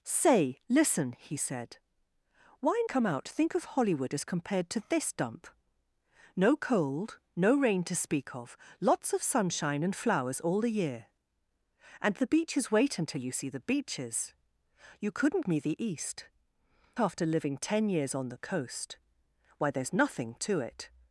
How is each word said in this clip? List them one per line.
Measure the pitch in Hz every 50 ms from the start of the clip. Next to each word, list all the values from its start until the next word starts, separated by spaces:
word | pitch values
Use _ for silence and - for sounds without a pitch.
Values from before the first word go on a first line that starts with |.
| _
"Say, | - - - - 349 269 202 151 127 131 _ _
listen!" | - 240 302 311 - - - 143 123 120
he | _ - - 156
said. | 139 - - 139 123 117 - - _ _ _ _ _ _ _ _ _ _ _ _ _ - - - _
"Why | - 302 392 480 466
come | 453 - 262 226
out? | 202 147 131 _
Think | - - - 311 330 -
of | 359 - - -
Hollywood | 277 240 208 165 131 131 123 -
as | 143 -
compared | - - 170 - - 208 185 175 _
to | - 226 -
this | _ 330 320 - -
dump! | - - 147 117 110 - - - _ _ _ _ _ _ _ _ _ _ _ _ _ _ - - _
No | 185 185 220 302
cold, | - - - 262 196 151 135 135 151 208 - - _ _ _ _
no | 175 175 208 277
rain | 285 277 233 202 185 170
to | - 185
speak | - - - 175 143 - - -
of | 127 120 117 - _ - - - _
lots | 175 233 349 - - -
of | - 381
sunshine | - - - 247 196 175 - - 175 147 143 143 165
and | 190 196
flowers | - - 233 196 151 127 127 131 -
all | - 170 180 208
the | 220 240
year. | 214 214 180 147 123 113 - _ _ _ _ _ _ _ _ _ _ _ _ _ _ _ _ - - -
And | - - 175
the | - 262 -
beaches | 311 311 - - - 285 - -
wait | 214 214 254 - -
until | - 165 - - 143
you | 123 127
see | 127 - - 135
the | 131 131
beaches! | _ - 254 285 - - - - 131 117 113 - - - _ _ _ _ _ _ _ _ _ _ - - - _
You | - 208
couldn't | - - - 302 - 381 -
me | 190 165 147
the | - 151 160 - 226
East! | 226 165 - - - - - - - _ _ _ _ _ _ _ _ _ _ _ _ _ -
After | 226 185 - - 175
living | 160 160 160 - 147 139 131
ten | - - 214 214 220 208
years | 190 160 139 131 -
on | 135 131 123
the | 123 -
Coast! | - - 196 170 127 113 - - - _ - _ _ _ _ _ _ _ _ _ _ _ _ _
Why, | 156 143
there's | 131 135 127 - -
nothing | 202 285 277 - - 123 113 117 _ -
to | - 202 156
it!" | 120 - - - - - _ - _ _